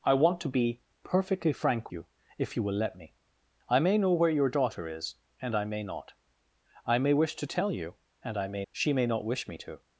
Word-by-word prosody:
"I - - +5
want 165 +6 +5
to 155 - -2
be 120 -2 0 0.2
perfectly 185 -4 +1
frank 115 -6 -1
you, 85 -2 -9 0.3
if - - -3
you - - +1
will 100 -1 -1
let 105 -2 -1
me. 80 -3 -17 0.5
I 125 +1 +6
may 185 +8 +4
know 190 -3 +4
where 170 -1 +5
your 140 -3 +3
daughter 125 - 0
is, 80 0 -6 0.3
and 125 -3 -4
I 105 -1 +2
may 105 0 -4
not. 100 - -8 0.7
I 120 +1 +3
may 145 +2 +4
wish 155 +2 +2
to 145 - -4
tell 205 +8 0
you, 85 - -5 0.3
and 110 - -5
I 95 -1 -2
may. 100 0 -5
She 150 - +1
may 130 -2 +3
not 115 -2 -1
wish 120 +3 -2
me - - -9
to. - - -12
125 Hz, 230 wpm, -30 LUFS, 105-155 Hz, 0.7 s, I